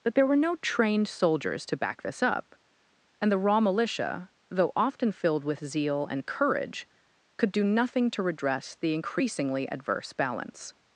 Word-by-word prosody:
But 230 -1 0
there 270 0 +7
were 285 +1 +4
no 330 +4 +3
trained 215 -7 +2
soldiers 160 -7 0
to - - -2
back - - -3
this - - -5
up; - - 0 0.7
and 210 0 +4
the 200 - +4
raw 205 +3 +4
militia, 215 -3 0 0.2
though 185 -2 +2
often 250 -3 +1
filled 160 -6 0
with 150 +1 -4
zeal 145 0 -1
and 135 0 -5
courage, 285 0 -1 0.5
could 230 -4 +2
do 205 +2 +1
nothing 240 +4 +2
to 210 -3 -3
redress 140 -6 -2
the 160 -1 -1
increasingly 140 - -2
adverse - - -4
balance. - - -4
200 Hz, 165 wpm, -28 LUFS, 155-230 Hz, 0.7 s, there